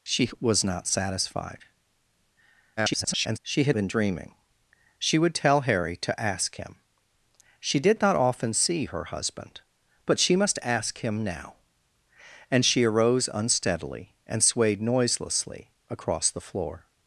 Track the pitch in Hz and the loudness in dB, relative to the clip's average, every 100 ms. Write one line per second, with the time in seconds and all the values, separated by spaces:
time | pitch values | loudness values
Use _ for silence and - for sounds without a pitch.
0 | - - 123 - 120 101 101 90 - - | -4 0 0 0 2 2 0 -2 -2 -2
1 | 95 95 - - 90 - - _ _ _ | -2 -4 -4 -4 -8 -14 -20 _ _ _
2 | _ _ _ _ _ _ _ - 107 - | _ _ _ _ _ _ _ -2 0 0
3 | - - 113 110 - - 135 113 95 117 | -4 -4 -2 -4 -2 0 2 2 0 0
4 | 104 85 - _ _ _ _ _ _ _ | 0 -2 -8 _ _ _ _ _ _ _
5 | - 160 170 - 147 143 131 98 82 87 | 0 2 2 2 4 4 4 2 0 -4
6 | - - 110 92 - - - - _ _ | -4 -2 -2 -2 -6 -8 -16 -18 _ _
7 | _ _ _ _ _ _ - 147 180 220 | _ _ _ _ _ _ -2 2 4 4
8 | 202 - 127 120 117 107 - 170 117 85 | 4 4 2 2 -2 0 0 -2 -4 -6
9 | 82 78 - - - - _ _ _ _ | -6 -6 -6 -8 -16 -20 _ _ _ _
10 | - 156 - 180 202 - 123 117 - - | -2 0 4 4 2 -2 -2 -2 -4 -6
11 | 120 107 107 80 67 - _ _ _ _ | -4 -2 -4 -6 -12 -20 _ _ _ _
12 | _ _ - - - 127 123 131 117 110 | _ _ -20 -20 0 2 4 4 4 4
13 | 117 127 127 101 113 - - 82 71 62 | 4 2 0 -4 -2 0 0 -2 -4 -10
14 | - _ - 113 - 120 110 101 113 127 | -14 _ -6 2 2 4 2 2 0 2
15 | 120 - - - - - - _ _ 104 | 2 -2 -4 -4 -4 -14 -18 _ _ -8
16 | - 78 - 104 - 101 82 85 _ _ | -4 0 -2 -4 -8 -6 -6 -8 _ _